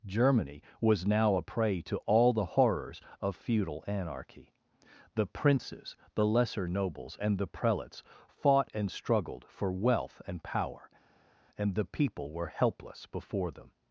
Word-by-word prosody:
Germany 105 - +2 0.2
was 110 -5 +3
now 105 0 +4
a 90 -3 +1
prey 100 +1 -1
to - - -3
all 120 +3 +6
the 105 -6 -2
horrors - - +2 0.2
of 100 -2 -2
feudal 110 -4 -2
anarchy. 100 -4 -6 0.6
The 110 -2 +1
princes, 140 +5 0 0.2
the 105 - +4
lesser 110 -3 +2
nobles 85 -8 -3
and 105 -1 +1
the 100 - -1
prelates - - -2 0.2
fought 140 -1 +3
and 105 -2 -1
struggled 65 -7 -1
for 95 -2 -3
wealth 115 +6 0
and 90 -4 -7
power, - - -4 0.7
and 100 -2 0
the 105 - +1
people 75 - -2
were 85 +2 -4
helpless - - -2
before 90 -4 -4
them. - - -19
100 Hz, 145 wpm, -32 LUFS, 90-110 Hz, 0.7 s, all